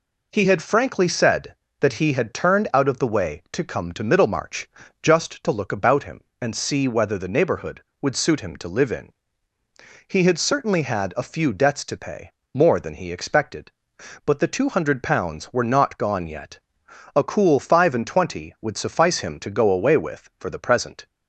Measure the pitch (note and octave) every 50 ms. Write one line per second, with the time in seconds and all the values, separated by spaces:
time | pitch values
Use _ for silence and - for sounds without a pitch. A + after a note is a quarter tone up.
0 | _ _ _ _ _ _ - G#3+ G3 F#3+ F#3+ E3 - - - A3 C4 C4 - -
1 | F#3 F3 - - F3+ C#3 F2+ D2 - - - _ _ _ _ _ - A2 - -
2 | D#3+ D#3 C3 B2+ A#2+ A2 - - - F3 F#3+ G3+ G#3+ - - C3+ C3+ C#3 B2+ -
3 | D3 A#2 G#2 G#2 F2+ D#2+ D2+ D2 _ _ - - E3+ - - A2 F2 F2 E2+ -
4 | A2 G#2+ D#3+ F#3 F3 A2+ F#2 D2+ - - - - - _ _ - - - _ _
5 | - D3 D#3 E3 - - - - - F3 C#3 G2+ F#2+ - B2+ G2+ F#2 A#2 C#3 C#3+
6 | - F2 C2+ - _ _ _ _ B2 A#2 G#2+ - - - D3+ C#3 C3+ C3 A2 A#2
7 | A2 G2+ G#2+ F#2+ F#2 F2+ G2 C#3+ F#3 D#3+ G#2+ F2+ - E2 C#2+ - _ _ _ _
8 | - C#3 B2+ - - - D#3 - - F2 D2 D2 - F2 F2 A#2 D3 A#2 F#2 C#2+
9 | - - _ _ _ _ _ _ _ _ _ _ _ _ _ - - - - -
10 | _ _ - G3 F3 F#3 F3 - - - C#4 D4 - A3 G3 E3+ C#3+ B2+ A#2+ G#2
11 | G2 F#2 - B2+ B2+ - - D#3+ D#3+ C#3 G#2+ F2 C3+ C#3+ C#3+ - - - G#2+ -
12 | - F2+ D2 - F#2 - _ _ _ _ _ B2 D3+ E3+ A2+ F2+ D#2 D#2+ D2+ D#2
13 | F#2+ F2 F2 - - - - D3+ C#3+ - - D2+ D2 - _ _ _ _ _ _
14 | - - - - _ - D3 - F3 D3+ - - C4+ C#4 - F#3+ E3 C#3+ C#3+ A#2+
15 | - - D3+ B2 F#2 E2+ D#2 D#2 - - - B2 A#2+ A2+ B2+ C#3 C#3 - - -
16 | A#2+ G#2 G#2 F#2 F2 E2+ D#2 D2 C#2+ - - _ _ _ _ _ _ _ - -
17 | - - _ D3 C#3 - - G#3+ G3+ F3 C#3+ B2 - - E3+ E3 F3+ E3+ B2+ A#2
18 | A2 - - F#3 F3 D#3 - - D#2 E2+ - _ - A2 G2+ - - A2 - -
19 | D#3+ F3+ E3 - - F2 D2+ D2 - A2 G2+ A#2 A2+ G2+ F#2 F#2 F#2+ C3+ D#3+ B2
20 | E2 C2+ - - _ _ _ _ - F#2 D#2 D#2+ - - B2 A#2 - - - -
21 | - _ _ _ _